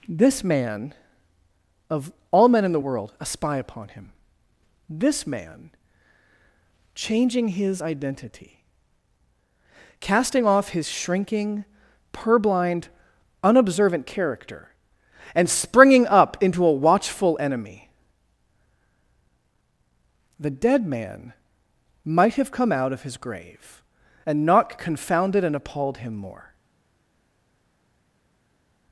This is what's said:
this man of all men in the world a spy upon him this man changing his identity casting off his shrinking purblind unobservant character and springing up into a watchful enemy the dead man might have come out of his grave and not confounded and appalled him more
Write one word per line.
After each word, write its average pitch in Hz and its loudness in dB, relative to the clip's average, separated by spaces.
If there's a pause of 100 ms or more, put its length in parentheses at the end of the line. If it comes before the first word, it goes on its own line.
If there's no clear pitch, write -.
this 208 2
man 127 -2 (960)
of 151 -6 (200)
all 214 8
men 220 4
in 180 0
the 160 0
world 131 -6
a 147 -12
spy 147 -6
upon 113 -10
him 95 -20 (760)
this 226 -2
man 117 -12 (1200)
changing 233 -2
his 190 -4
identity 139 -10 (1400)
casting 240 0
off 202 2
his 165 -4
shrinking 208 -4 (480)
purblind 190 0 (540)
unobservant 190 2
character 127 -8 (680)
and 170 2
springing 254 6
up 196 4
into 180 0
a 165 6
watchful 160 2
enemy 120 -6 (2500)
the 147 -6
dead 226 0
man 113 -8 (720)
might 196 2
have 269 -2
come 247 -2
out 131 -2
of 131 -10
his 127 -12
grave - -16 (440)
and 151 0
not 185 2
confounded 180 -2
and 156 -4
appalled 139 -8
him 113 -10
more 98 -16 (2500)